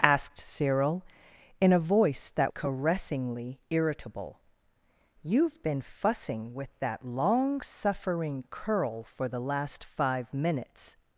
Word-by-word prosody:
asked 140 -1 +6
Cyril 145 +5 +1 0.6
in 190 -1 +8
a 180 - +8
voice 170 - +3
that - - +2
caressingly 130 -4 -2
irritable. 155 -9 -2 0.8
"You've 305 - +2
been 145 -3 0
fussing 120 - -2
with 135 -1 -7
that 110 +4 -3
long 230 - +2
suffering 170 - -2
curl 165 - -2
for 130 +2 -5
the 125 -1 -5
last 140 +3 -3
five 130 -3 -1
minutes!" 140 -3 -3
145 Hz, 115 wpm, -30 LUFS, 130-185 Hz, 0.8 s, in